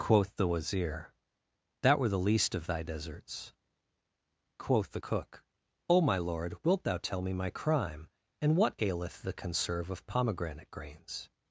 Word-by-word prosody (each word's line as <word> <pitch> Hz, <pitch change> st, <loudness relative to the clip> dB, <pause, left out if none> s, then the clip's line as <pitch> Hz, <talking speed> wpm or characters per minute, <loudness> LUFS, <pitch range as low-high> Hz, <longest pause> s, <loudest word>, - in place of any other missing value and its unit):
Quoth 100 Hz, -3 st, +5 dB
the 95 Hz, -, +2 dB
Wazir, 85 Hz, -2 st, -2 dB, 0.7 s
"That 140 Hz, +3 st, +7 dB
were 125 Hz, -4 st, +2 dB
the 100 Hz, -, +1 dB
least 105 Hz, +4 st, +3 dB
of 85 Hz, -, -4 dB
thy 85 Hz, -2 st, -2 dB
deserts!" 80 Hz, -2 st, -8 dB, 1.0 s
Quoth -, -, +1 dB
the -, -, -3 dB
cook, -, -, -4 dB, 0.5 s
"O 180 Hz, +1 st, +8 dB
my 125 Hz, -, +3 dB
lord, 85 Hz, 0 st, -3 dB
wilt 180 Hz, +3 st, +3 dB
thou 90 Hz, -, 0 dB
tell 95 Hz, 0 st, -3 dB
me 95 Hz, +1 st, -2 dB
my 95 Hz, 0 st, -2 dB
crime 90 Hz, -, -1 dB, 0.3 s
and 155 Hz, +2 st, +4 dB
what 210 Hz, +5 st, +4 dB
aileth 90 Hz, -4 st, -2 dB
the -, -, -3 dB
conserve 85 Hz, 0 st, -2 dB
of 95 Hz, -, -7 dB
pomegranate 85 Hz, -11 st, -2 dB
grains?" 75 Hz, +2 st, -10 dB
90 Hz, 155 wpm, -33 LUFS, 85-110 Hz, 1.0 s, O